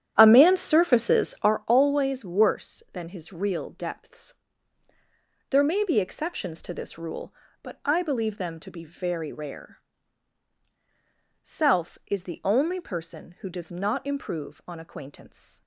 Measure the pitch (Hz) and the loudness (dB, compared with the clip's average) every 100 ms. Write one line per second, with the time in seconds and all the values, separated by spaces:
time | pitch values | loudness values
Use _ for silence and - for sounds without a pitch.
0 | _ - 220 233 339 370 - 311 349 226 | _ 6 8 10 8 6 4 4 4 2
1 | - 160 - - 208 214 - 254 285 285 | 4 2 2 0 0 -2 2 2 4 0
2 | 269 262 190 180 214 123 - - - 180 | -2 -4 -4 2 2 2 -6 -8 -8 -12
3 | 170 175 156 175 202 175 139 - 170 - | -10 -10 -12 -6 -4 -4 -8 -8 -8 -8
4 | - - - - _ _ _ _ _ _ | -14 -12 -12 -12 _ _ _ _ _ _
5 | _ _ _ _ _ 269 285 392 415 240 | _ _ _ _ _ 2 2 0 2 0
6 | 185 - 311 - 180 165 - 175 165 - | 0 -4 -4 -4 -6 -6 -8 -8 -8 -8
7 | 165 - - _ _ _ 262 - - 339 | -8 -8 -10 _ _ _ -16 -6 -2 0
8 | 339 247 220 214 180 165 - 175 165 - | 0 -2 -2 -2 -6 -6 -12 -12 -14 -6
9 | 180 170 156 123 147 82 - - _ _ | -4 -2 -6 -6 -8 -8 -14 -20 _ _
10 | _ _ _ _ _ _ _ _ _ _ | _ _ _ _ _ _ _ _ _ _
11 | _ _ _ _ - - 302 185 160 - | _ _ _ _ -6 0 4 2 0 -16
12 | _ 196 180 - 202 233 320 370 - 175 | _ -4 -4 -4 0 2 0 -4 -4 -6
13 | - 156 160 - 190 175 - 175 202 254 | -6 -12 -14 -10 -8 -8 -8 -4 -2 -2
14 | 277 285 - 165 143 - - 165 170 175 | -4 -6 -4 -6 -6 -12 -14 -12 -10 -10
15 | 170 - 147 - - - | -10 -14 -14 -8 -8 -8